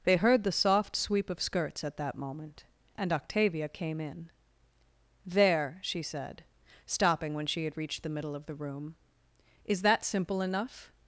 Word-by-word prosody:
They 185 - +7
heard 230 +5 +6
the 200 - +1
soft 200 +3 +4
sweep 200 -2 +1
of 180 - -5
skirts 175 -4 -1
at 150 -1 -6
that 145 -2 -5
moment, 150 +2 -10 0.3
and 195 -4 -2
Octavia 165 0 +1
came 160 0 -6
in. 160 +2 -9 0.9
"There!" 180 -5 +4
she 175 -2 -3
said, 150 - -8 0.4
stopping 165 -5 +2
when 150 0 -4
she 160 +3 0
had 155 0 -6
reached 155 -2 -5
the 155 -2 -5
middle 150 0 -5
of 145 +1 -9
the 155 - -9
room. 145 +2 -9 0.7
"Is 205 -3 0
that 210 +2 +5
simple 190 -1 -1
enough?" 190 +6 -4
165 Hz, 170 wpm, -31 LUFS, 150-195 Hz, 0.9 s, They